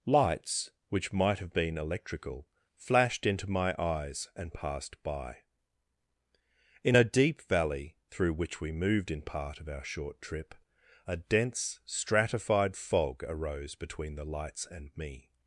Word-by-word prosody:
Lights, - - +4 0.2
which - - -1
might 100 +1 +4
have 90 -3 -10
been 80 -1 +1
electrical, 75 0 -6 0.3
flashed 125 -2 +4
into 100 -1 +1
my 95 -1 +1
eyes 75 -4 -2
and - - -8
passed 70 -2 -7
by. 70 -5 -6 1.4
In 125 - +8
a 120 - +12
deep 135 +7 +4
valley 75 -2 0
through 85 -3 +1
which 85 +2 -4
we 80 0 -4
moved 95 +3 +1
in 80 -2 -3
part 75 0 -7
of 80 - -14
our 70 -1 -8
short 75 +1 -7
trip, 80 0 -8 0.5
a 90 - -1
dense, 115 +7 +1
stratified 105 -3 +3
fog 65 - 0
arose 75 -3 -6
between 75 -2 -8
the 75 0 -9
lights 75 0 -6
and 75 -5 -14
me. 75 -5 -11
80 Hz, 145 wpm, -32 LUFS, 75-100 Hz, 1.4 s, a